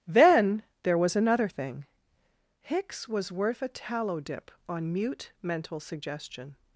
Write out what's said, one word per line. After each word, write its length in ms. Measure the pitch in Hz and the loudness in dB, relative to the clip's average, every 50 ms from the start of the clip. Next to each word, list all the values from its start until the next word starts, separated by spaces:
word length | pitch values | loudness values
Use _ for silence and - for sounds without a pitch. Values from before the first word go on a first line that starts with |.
| _ | _
Then 560 | - 160 220 294 359 349 247 208 196 208 220 - _ _ _ - | 2 6 8 10 10 10 8 6 4 0 -2 -6 _ _ _ 0
there 140 | 180 175 | 0 2
was 180 | 170 175 175 - | 4 2 2 2
another 340 | 214 220 226 226 240 226 | 2 4 4 4 2 0
thing: 380 | 190 - - 131 135 123 135 139 _ _ _ _ _ _ _ _ _ _ _ _ _ _ _ | -2 -2 -6 -8 -8 -8 -12 -14 _ _ _ _ _ _ _ _ _ _ _ _ _ _ _
Hicks 480 | _ - 285 370 392 - - - - 240 | _ -4 -4 -4 -4 -6 -14 -14 -10 -4
was 220 | 220 202 185 - | -4 -4 -4 -4
worth 320 | 180 180 202 220 240 - 269 | -4 -2 -2 -2 -2 -4 -8
a 60 | 254 | -10
tallow 520 | _ - - - 233 233 226 202 175 156 | _ -12 -10 -6 -4 -4 -2 -4 -4 -6
dip 300 | 143 - 143 - _ - - _ _ | -6 -8 -10 -10 _ -18 -20 _ _
on 260 | - 175 165 165 160 170 | -8 -6 -4 -4 -2 -2
mute 400 | 190 214 247 277 - - - _ _ | -2 -2 -4 -6 -8 -14 -20 _ _
mental 400 | - 175 170 160 160 - 165 151 | -6 -4 -4 -4 -6 -8 -10 -10
suggestion. 760 | - - 170 151 - 156 147 147 - - - - 127 143 139 _ _ _ _ | -8 -10 -12 -10 -8 -10 -10 -10 -12 -14 -14 -14 -14 -16 -18 _ _ _ _